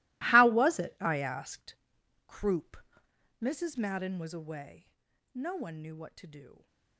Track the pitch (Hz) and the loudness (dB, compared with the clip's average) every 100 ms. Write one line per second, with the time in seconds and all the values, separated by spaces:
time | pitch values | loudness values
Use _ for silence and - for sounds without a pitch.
0 | _ _ - 240 240 220 285 - 170 - | _ _ 6 8 8 8 4 2 -6 -4
1 | 180 151 135 127 139 - - - _ _ | -2 -2 -2 -6 -10 -14 -18 -20 _ _
2 | _ _ _ - 202 175 - - - _ | _ _ _ -2 0 0 -2 -20 -20 _
3 | _ _ _ _ 233 311 339 247 208 190 | _ _ _ _ -4 -2 -6 -2 -2 -2
4 | 185 185 160 170 156 156 143 165 _ _ | -4 -4 -6 -8 -8 -10 -12 -18 _ _
5 | _ _ _ 247 311 381 190 156 156 156 | _ _ _ -8 -6 -6 -6 -8 -10 -10
6 | 160 - 160 147 131 - _ _ _ | -14 -14 -18 -16 -18 -20 _ _ _